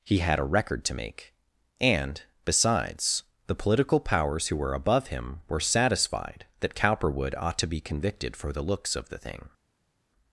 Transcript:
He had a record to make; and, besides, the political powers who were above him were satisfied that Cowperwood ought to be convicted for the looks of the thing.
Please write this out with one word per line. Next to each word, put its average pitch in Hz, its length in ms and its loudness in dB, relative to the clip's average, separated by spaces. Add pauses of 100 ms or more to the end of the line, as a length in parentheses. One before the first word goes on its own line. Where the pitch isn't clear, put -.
He 101 160 2
had 82 200 2
a 69 40 0
record 71 420 0
to 64 100 -2
make; 55 400 -10 (480)
and, 71 400 2 (240)
besides, - 800 0 (220)
the 90 80 0
political 131 440 4
powers 78 480 0
who 82 100 0
were 67 160 -2
above 101 360 2
him 65 400 -8
were 80 120 -2
satisfied - 840 0 (160)
that - 160 -4
Cowperwood 69 600 2
ought 82 220 -4
to 90 100 -2
be 80 120 -4
convicted 76 560 -4
for 73 160 -6
the 71 100 -4
looks - 340 -2
of - 140 -8
the - 80 -10
thing. - 320 -12 (840)